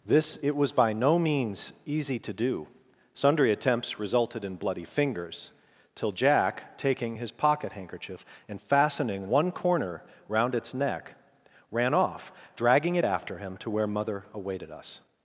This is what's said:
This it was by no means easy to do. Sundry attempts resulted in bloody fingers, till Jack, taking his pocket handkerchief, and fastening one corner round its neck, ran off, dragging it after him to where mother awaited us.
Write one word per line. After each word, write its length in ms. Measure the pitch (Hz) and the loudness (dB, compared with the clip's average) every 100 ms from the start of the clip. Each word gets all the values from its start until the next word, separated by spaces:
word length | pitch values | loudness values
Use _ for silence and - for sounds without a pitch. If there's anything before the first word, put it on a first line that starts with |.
This 340 | 98 143 147 - | 4 4 4 -2
it 140 | 139 147 | -2 0
was 160 | 143 | 2
by 220 | - 113 | 4 2
no 240 | 107 127 170 | 4 2 4
means 540 | 160 147 117 98 - - - | 2 0 0 -4 -8 -10 -6
easy 340 | 151 131 123 | -4 -2 -4
to 140 | - | -6
do. 340 | 95 123 95 76 - _ _ _ | -2 -2 -2 -6 -18 _ _ _
Sundry 380 | - 139 156 127 | 2 2 6 4
attempts 480 | 104 135 120 - - | 4 2 0 -2 -6
resulted 440 | 104 120 117 113 | 0 2 2 -4
in 120 | 98 92 | -8 -4
bloody 300 | 98 90 85 | -4 -4 -4
fingers, 680 | - 143 92 85 - - _ _ _ _ | 0 0 -2 -8 -10 -14 _ _ _ _
till 180 | - 110 | -4 -4
Jack, 640 | 95 131 139 95 - - - | 2 4 4 2 -2 -16 -4
taking 400 | 139 131 117 113 | -2 0 -4 -6
his 160 | 117 | -10
pocket 400 | - 151 147 101 | 0 2 2 -4
handkerchief, 520 | 104 90 87 - 92 - - - | -8 -12 -12 -12 -14 -16 -20 -12
and 160 | 101 | -12
fastening 680 | _ 139 151 - 123 98 95 | _ 2 2 0 -2 -2 2
one 220 | 127 180 | 2 2
corner 540 | - 180 175 95 82 - - - | 0 0 2 0 -6 -14 -20 -2
round 260 | 107 123 | 0 2
its 180 | 123 - | 0 -4
neck, 420 | 127 139 82 - - _ _ _ - _ | -2 -2 -2 -10 -20 _ _ _ -20 _
ran 240 | 113 123 | 0 2
off, 360 | 156 135 82 - - - | 2 2 -2 -16 -20 -20
dragging 400 | - 120 135 165 | 0 4 6 4
it 120 | 175 | 0
after 340 | 120 92 - 90 | 2 0 -4 -10
him 180 | 98 92 | -8 -8
to 120 | 117 | -4
where 180 | 107 107 | 0 0
mother 380 | 104 107 101 98 | 0 -2 -6 -8
awaited 360 | 107 95 95 80 | -8 -6 -6 -8
us. 320 | 76 - - _ _ | -12 -12 -14 _ _